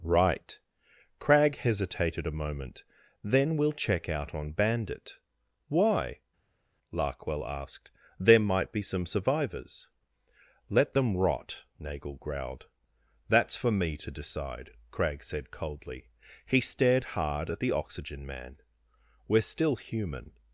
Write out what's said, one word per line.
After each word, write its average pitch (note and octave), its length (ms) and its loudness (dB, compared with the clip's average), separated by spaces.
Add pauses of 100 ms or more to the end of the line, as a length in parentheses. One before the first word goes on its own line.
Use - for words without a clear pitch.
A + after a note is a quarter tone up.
"Right." E2+ 560 2 (600)
Crag D3 380 4
hesitated F#2 680 0
a D2+ 120 -4
moment. D2 460 -6 (400)
"Then C3+ 320 2
we'll D3 180 2
check - 360 -2
out D2+ 240 -4
on D2+ 200 -6
Bandit." A2 680 -2 (480)
"Why?" D3+ 540 0 (720)
Larkwell D2 520 -2
asked. - 460 -8 (280)
"There A2+ 200 8
might G2 320 2
be G#2+ 100 -2
some F#2 240 -2
survivors." G#2 840 -4 (800)
"Let B2 240 2
them A#2+ 240 2
rot," F2 480 0 (140)
Nagel D2 360 -8
growled. C2+ 520 -8 (600)
"That's A2 280 2
for A#2+ 160 0
me F2 260 0
to - 140 -8
decide," C#2 600 -8 (200)
Crag D2+ 320 -2
said - 280 -6
coldly. C#2+ 580 -8 (360)
He C3 160 4
stared - 560 2
hard D2+ 320 -2
at E2 120 -4
the F2 120 0
oxygen D2 560 -4
man. C2 320 -10 (680)
"We're A2 140 4
still D3+ 360 0
human." E2 600 -6 (180)